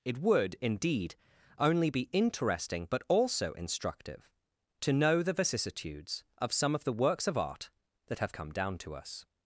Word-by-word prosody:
It 125 0 -3
would, 220 +8 +3
indeed, 110 - -1 0.4
only 160 +2 +4
be 130 -4 -2
interesting 110 - 0
but 130 - -1
also 245 +7 +3
instructive 85 -2 -6 0.5
to 145 - +2
know 155 +4 +5
the 190 +1 0
vicissitudes 100 - -2
of - - -3
some 145 +1 +3
of 150 - -3
the 135 - 0
works - - +2
of - - 0
art - - -4 0.4
that - - -6
have - - -3
come 75 -1 -9
down 95 +1 -3
to 75 - -10
us. 65 - -11
130 Hz, 165 wpm, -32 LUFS, -, 0.5 s, know